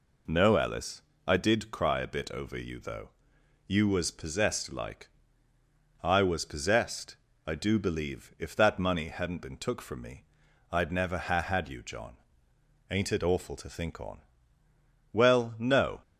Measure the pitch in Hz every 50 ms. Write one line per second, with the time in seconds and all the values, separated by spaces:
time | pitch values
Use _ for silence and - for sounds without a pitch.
0 | _ _ _ _ _ - 80 85 95 110 107 80 64 58 55 57 - - - -
1 | _ _ _ _ _ - 95 90 82 107 113 110 - - - - 87 78 67 65
2 | 65 65 - 71 65 - - 65 69 62 65 62 60 60 62 58 - 57 53 53
3 | 52 - _ _ _ _ _ _ _ _ _ _ _ - 95 101 104 101 98 90
4 | 82 - - - - 80 76 98 107 90 - - - - 65 62 57 53 52 _
5 | - _ _ _ _ _ _ _ _ _ _ _ _ _ _ _ _ _ _ _
6 | - 85 92 98 98 92 85 76 - - - 73 69 90 107 120 98 - - -
7 | - - - _ _ _ _ _ _ 80 82 76 - 104 110 107 92 95 82 80
8 | 76 71 65 58 - - - _ 82 - - - 107 107 - - 90 92 90 85
9 | 78 87 - - 90 85 90 82 - 67 67 - - - 120 - - - 71 62
10 | 60 58 65 - _ _ _ _ _ _ _ _ _ _ - 87 87 76 90 90
11 | 92 87 90 85 - - 90 85 85 - 95 92 82 69 67 60 57 - - 57
12 | 57 55 57 _ _ _ _ _ _ _ _ _ _ _ _ _ _ _ 92 95
13 | 98 - 110 92 82 87 92 87 - - 69 - - - - - 85 80 - -
14 | 55 50 50 - _ _ _ _ _ _ _ _ _ _ _ _ _ _ _ _
15 | _ _ - 101 120 127 127 123 117 117 113 107 117 127 139 127 92 62 50 52
16 | - _ _